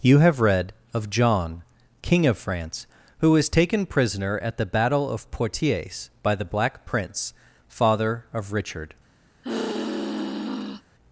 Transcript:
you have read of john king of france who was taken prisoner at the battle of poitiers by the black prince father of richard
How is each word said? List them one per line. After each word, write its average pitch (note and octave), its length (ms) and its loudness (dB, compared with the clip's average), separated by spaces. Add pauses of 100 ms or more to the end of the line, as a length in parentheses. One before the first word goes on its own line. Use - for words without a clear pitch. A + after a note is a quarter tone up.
you B2+ 140 8
have D#3 220 6
read F#2+ 340 2 (220)
of G#2+ 160 -4
john G2 500 2 (400)
king F3 240 2
of A#2 100 4
france E2+ 520 -8 (320)
who D#3+ 120 4
was D#3 180 4
taken F3+ 360 2
prisoner G2+ 560 -2
at A2 160 -6
the A2 80 -2
battle B2 420 0
of A#2 220 -8
poitiers - 800 -4 (140)
by G#2 100 2
the G2+ 120 -4
black - 420 -4
prince - 480 -6 (340)
father A2 560 0 (100)
of G2+ 200 -8
richard F2 420 -6 (2250)